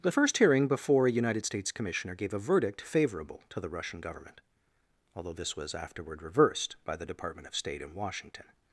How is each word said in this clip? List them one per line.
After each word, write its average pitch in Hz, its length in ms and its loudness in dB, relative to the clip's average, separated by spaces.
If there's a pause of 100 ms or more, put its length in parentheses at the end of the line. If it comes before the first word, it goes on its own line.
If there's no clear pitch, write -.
The 180 100 2
first 285 280 2
hearing 139 320 6
before 135 380 6
a 127 40 6
United 117 340 2
States - 260 -4
Commissioner 90 440 -6
gave 98 180 -4
a 104 60 -2
verdict 120 420 0
favorable 101 680 0
to - 120 -8
the 87 80 -6
Russian 85 320 -8
Government - 400 -12 (800)
although 87 140 -8
this 85 240 -6
was 76 180 -8
afterward 80 480 -10
reversed 101 640 2
by 80 100 -2
the 82 100 -8
Department 76 400 -10
of - 80 -16
State 73 280 -6
in 71 120 -12
Washington. 98 520 -10 (280)